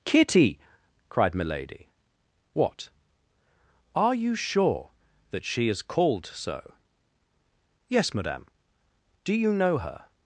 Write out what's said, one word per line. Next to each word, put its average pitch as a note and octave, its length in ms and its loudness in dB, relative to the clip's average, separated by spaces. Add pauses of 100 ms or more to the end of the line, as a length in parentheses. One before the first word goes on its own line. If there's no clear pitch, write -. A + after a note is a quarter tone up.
"Kitty!" E3+ 540 4 (500)
cried F#2+ 260 2
Milady. D#2+ 540 -6 (640)
"What? - 360 -2 (1040)
Are A3+ 200 2
you A#3 200 -2
sure?" D#3 540 0 (420)
"That F#2 140 -8
she A#2 240 -2
is G2+ 120 -4
called C#3 440 0
so? - 480 -10 (1120)
Yes, A#3+ 260 0
madame. D2+ 340 -6 (760)
Do G3 100 -2
you A3 200 2
know F#3 240 2
her?" E2 280 -10 (200)